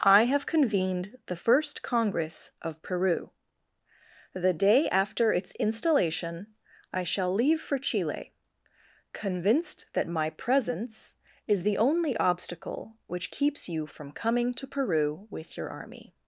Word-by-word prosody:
I 200 +3 +8
have 280 +3 +1
convened 195 - +1
the 180 - -3
first 255 - +2
Congress 205 -10 -1
of 160 -1 -7
Peru; 180 -1 0 1.0
the 185 0 +2
day 205 - +5
after 210 +4 +2
its 180 +1 -1
installation 200 - +1 0.5
I 185 - -1
shall 180 +1 +1
leave 290 +9 +3
for 280 -3 -2
Chile, 275 - -2 0.8
convinced 205 - 0
that 170 0 -1
my 155 0 +1
presence 240 +2 0 0.3
is 200 -3 +2
the 210 -1 +2
only 290 +2 +2
obstacle 180 +4 -2
which 180 0 -3
keeps 290 -7 +1
you 160 -2 -3
from 145 -1 -12
coming 240 +4 0
to 270 +2 -7
Peru 170 - 0
with 160 - -9
your - - -4
army. - - -12
200 Hz, 135 wpm, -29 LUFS, 175-250 Hz, 1.0 s, I